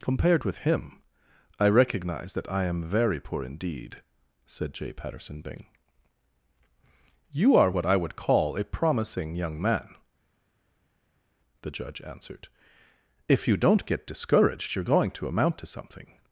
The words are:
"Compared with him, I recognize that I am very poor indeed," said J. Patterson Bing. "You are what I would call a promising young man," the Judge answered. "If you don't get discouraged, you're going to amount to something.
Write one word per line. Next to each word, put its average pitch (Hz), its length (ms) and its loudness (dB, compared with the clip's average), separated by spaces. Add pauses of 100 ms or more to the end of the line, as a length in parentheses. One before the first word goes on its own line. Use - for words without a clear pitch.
"Compared 151 420 2
with - 160 -4
him, 95 440 -2 (560)
I 104 100 6
recognize 90 640 2
that - 180 -4
I 95 140 0
am 87 180 -2
very 95 360 0
poor 69 240 -6
indeed," 67 580 -8 (460)
said 76 260 -8
J. 65 200 -8
Patterson 73 500 -10
Bing. - 240 -12 (1600)
"You 196 240 4
are 104 160 6
what 87 160 0
I 95 120 4
would 85 180 -2
call 80 420 2
a 101 60 -2
promising 101 720 -2
young 80 260 -4
man," 107 360 -2 (1700)
the - 80 -8
Judge 73 320 -10
answered. - 480 -14 (800)
"If - 180 4
you 104 100 4
don't 160 280 4
get - 220 -4
discouraged, - 680 2
you're 101 180 0
going 143 200 2
to 73 160 -6
amount 117 300 0
to - 80 -12
something. - 520 -14 (120)